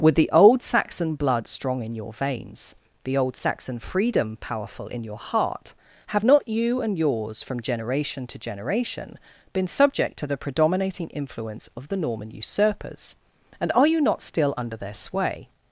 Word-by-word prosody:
With 155 0 +6
the 160 - +3
old 240 +5 +9
Saxon 170 -8 +1
blood 130 -6 -1
strong 130 -2 0
in 115 +1 -8
your 110 0 -9
veins, 135 +2 -1 0.3
the 130 +1 -3
old 130 -2 0
Saxon 125 -2 0
freedom 185 - -1
powerful 110 -2 -8
in 120 -1 -8
your 105 -1 -11
heart, - - -3 0.3
have 210 0 -1
not 280 +1 +6
you 235 +3 -1
and 210 -5 -2
yours, 110 -9 0
from 125 -2 -7
generation 125 +3 -3
to - - -6
generation, 200 - -4 0.3
been 185 -1 -1
subject 280 +7 +3
to 150 - -4
the 140 -1 -4
predominating 170 +5 0
influence 115 -6 -7
of 130 +4 -13
the 195 - -2
Norman 110 - -5
usurpers, 205 - +1 0.4
and - - -1
are 265 - +7
you 320 +1 +2
not 290 - +1
still 145 -4 +3
under 120 -2 -6
their 100 -1 -10
sway? 100 - +2
140 Hz, 170 wpm, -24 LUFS, 115-195 Hz, 0.4 s, old